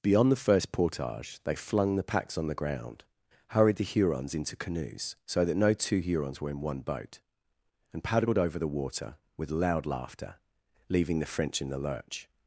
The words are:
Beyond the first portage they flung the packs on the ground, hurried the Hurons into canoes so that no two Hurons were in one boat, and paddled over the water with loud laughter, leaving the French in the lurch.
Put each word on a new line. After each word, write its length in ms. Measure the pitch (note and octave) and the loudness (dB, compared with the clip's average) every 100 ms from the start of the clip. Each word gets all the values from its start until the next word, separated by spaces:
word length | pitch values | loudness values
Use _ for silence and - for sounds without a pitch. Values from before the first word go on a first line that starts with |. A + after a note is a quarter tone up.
Beyond 280 | G#2 G2+ B2+ | 6 6 6
the 160 | C3 - | 4 4
first 240 | G2 - | 4 4
portage 680 | - E2+ - B1+ A1 - - | 0 0 0 -6 -6 -12 -8
they 100 | - | -4
flung 420 | D2+ - G#2+ G2 | -4 -2 0 2
the 80 | G2 | 0
packs 320 | - G#2+ - | 0 -2 -2
on 120 | - D#2 | -4 -4
the 80 | |
ground, 480 | D2 D2 C2+ A#1 A1+ _ _ _ _ _ | -2 -4 -4 -8 -14 _ _ _ _ _
hurried 280 | A2 A2 G2+ | 4 4 4
the 80 | |
Hurons 500 | G2 A2 F#2 C2+ C#2 | 0 4 4 2 -4
into 220 | D#2+ D2 - | -4 -6 -8
canoes 640 | - E2+ B1+ G1+ - - - | -6 -4 -4 -8 -12 -12 -2
so 180 | F#2 | 2
that 140 | F2 E2 | 2 4
no 160 | G#2 | 4
two 260 | A2 - G2 | 4 0 0
Hurons 420 | F2 E2+ C#2 C2+ | 2 0 -2 -6
were 100 | D2 | -6
in 100 | D2 | -4
one 220 | D2 C#2 | -4 -4
boat, 360 | B1 C2+ G1+ - _ _ _ _ _ _ _ | -6 -6 -8 -18 _ _ _ _ _ _ _
and 120 | F2+ | -10
paddled 340 | - A2+ A2+ G2+ | 0 2 4 2
over 220 | F2 D#2 | 2 0
the 80 | D#2 | -2
water 480 | C#2+ C2+ - A1+ B1 _ - | -2 -4 -6 -10 -14 _ -10
with 140 | D2 | -4
loud 360 | D#2 F2+ E2 D2 | 0 0 0 -2
laughter, 500 | C2 B1 - G1+ - _ _ _ _ _ | -6 -8 -12 -14 -14 _ _ _ _ _
leaving 300 | F2+ E2+ E2 | 0 2 0
the 140 | D2 | -2
French 280 | - D#2 - | -2 -2 -2
in 100 | C#2 | -4
the 100 | C2+ | -4
lurch. 480 | C#2+ C2+ - - - _ | -4 -6 -8 -14 -16 _